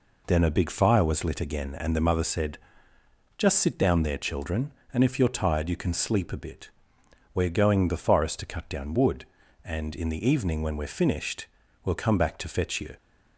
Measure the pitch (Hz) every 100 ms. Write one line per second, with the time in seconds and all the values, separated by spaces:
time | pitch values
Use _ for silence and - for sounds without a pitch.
0 | _ _ - 87 82 78 80 - 98 117
1 | 80 78 85 76 78 73 69 69 80 80
2 | 82 82 78 - 76 73 _ - _ _
3 | _ _ _ - 202 - 156 - 95 85
4 | 78 71 - 71 73 95 143 _ _ 123
5 | 127 127 123 - 92 78 80 87 90 85
6 | - 110 85 76 73 69 - _ _ _
7 | _ _ _ 95 90 90 104 101 90 82
8 | - 90 78 - - 82 - 73 71 82
9 | 131 67 - _ _ _ - 80 78 78
10 | 82 80 113 147 92 78 78 76 73 -
11 | 175 76 - - - _ _ _ 95 85
12 | - 101 80 - - - 85 - 76 -
13 | _ _ _